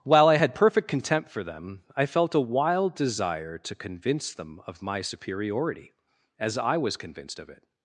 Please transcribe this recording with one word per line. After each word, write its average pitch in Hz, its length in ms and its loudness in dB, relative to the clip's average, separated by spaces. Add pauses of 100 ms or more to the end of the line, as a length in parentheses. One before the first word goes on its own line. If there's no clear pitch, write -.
While 151 260 8
I 156 80 6
had 147 180 4
perfect 214 340 4
contempt 156 400 -2
for 104 160 -8
them, 85 400 -10 (100)
I 139 120 2
felt 170 280 0
a 156 60 4
wild 156 560 0
desire 87 640 -4
to - 180 -10
convince 98 580 -4
them 78 320 -14
of - 160 -12
my 98 200 -4
superiority, 104 920 -6 (460)
as 107 180 -4
I 127 220 -2
was 117 180 -2
convinced 76 440 -14
of 78 100 -16
it. - 180 -20 (180)